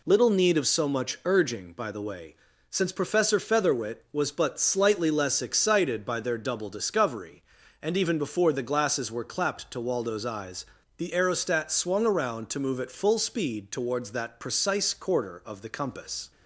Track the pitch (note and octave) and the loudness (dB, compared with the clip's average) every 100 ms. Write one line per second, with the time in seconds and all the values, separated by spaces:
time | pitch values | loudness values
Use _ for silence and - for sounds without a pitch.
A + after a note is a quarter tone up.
0 | - G#3 A#3+ G3 F3+ D#3+ C3 - D3 C3+ | 4 6 6 6 6 4 2 0 2 0
1 | B2+ - F3 F#3+ D3 A2+ F2+ E2+ A2 G#2 | -2 -4 2 2 2 -2 -10 -8 -8 -6
2 | G#2 F#2 D#2+ - _ _ _ - F#3 - | -6 -8 -12 -18 _ _ _ -2 -2 -2
3 | F3+ G#3+ G#3+ G3+ - A3+ F#3 B2+ G#2+ A#2 | 2 2 4 0 2 2 4 2 -2 -8
4 | _ D3 D3 - D3+ - - F#3+ G3+ G3 | _ -2 -2 0 0 0 0 4 4 4
5 | D#3+ D3+ C#3 - B2+ - G#3+ G#3 D#3+ A2 | 2 2 2 0 0 0 4 4 2 -2
6 | G2+ A#2 A2+ A#2 A2 A#2 G#2 G2+ - A3 | -2 -4 -2 -2 -4 -4 -6 -6 -4 2
7 | G3 A#2 E2 - _ _ - _ D3+ F3+ | 2 0 -12 -18 _ _ -20 _ -4 0
8 | E3 D#3+ C#3 - F3 C#3 A#2+ D3 D3 - | 0 0 0 2 4 2 0 0 0 -2
9 | G#2+ A#2 A2+ - E3+ - - B2+ A#2+ B2 | -4 -6 -6 -2 -2 -4 -10 -6 -2 -2
10 | A#2 G#2+ A#2 A2 F#2+ F2+ - - _ - | -2 -4 -4 -6 -8 -12 -14 -20 _ -8
11 | E3+ F3 F#3 E3+ - D#3+ - - F3 G3 | -4 0 2 0 0 0 0 -4 0 2
12 | A3+ F#3 B2+ A2+ A2 C#3+ C3+ B2+ B2 - | 2 2 0 -4 -6 -4 -2 -2 -6 0
13 | G3+ A3 - A#3+ D#3 G#2+ G2 - A#2+ B2 | 2 2 0 -2 -2 -4 -6 -4 -2 -2
14 | A2 A#2 A#2 - C3 - G3+ G3+ F#3 - | -2 -6 -6 -8 -4 -2 0 0 -2 -4
15 | - E3+ G2 F2 - G2+ A2 - C#3 - | 0 0 0 -10 -10 -10 -10 -6 -6 -6
16 | - - - _ | -10 -10 -12 _